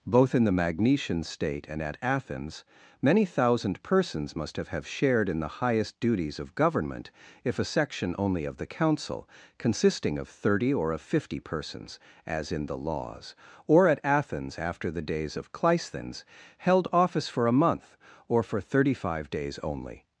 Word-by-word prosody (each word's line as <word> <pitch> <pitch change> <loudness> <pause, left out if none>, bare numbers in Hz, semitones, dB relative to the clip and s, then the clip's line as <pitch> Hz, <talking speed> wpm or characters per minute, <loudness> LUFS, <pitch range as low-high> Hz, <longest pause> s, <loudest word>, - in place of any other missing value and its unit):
Both 125 +1 +5
in 125 -5 +5
the 105 - +3
Magnesian 90 - +2
state 75 -2 -5
and 75 0 -6
at 75 -1 -5
Athens 80 - -3 0.4
many 220 - +6
thousand 120 - +1
persons 125 - 0
must - - -7
have - - -5
have - - -6
shared 120 -8 +2
in 80 -3 -2
the 75 - -8
highest 115 -4 0
duties 90 - -1
of 70 -2 -10
government, 65 -5 0 0.3
if - - -2
a - - +1
section 90 -2 -1
only 95 -5 0
of 70 -2 -6
the - - -6
Council, 155 -2 -1 0.3
consisting 115 - +2
of 70 - -7
thirty 120 +7 +1
or 80 - 0
of 80 - -5
fifty - - -2
persons, - - -9 0.3
as 80 -2 -5
in 75 -3 -3
the - - -6
Laws, 80 +4 -7 0.3
or 175 +5 +9
at 150 -5 +4
Athens 140 - 0
after 85 +2 -4
the 85 0 -6
days 75 -1 -4
of - - -9
Cleisthenes, 115 - -1 0.3
held 185 0 +4
office 175 -3 +3
for 120 -3 0
a 115 +1 +4
month, 165 +4 +2 0.3
or 120 -1 +3
for 110 -1 -3
thirty 135 +7 +2
five 80 -8 -5
days 70 -1 -5
only. 65 -5 -8
100 Hz, 170 wpm, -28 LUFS, -, 0.4 s, or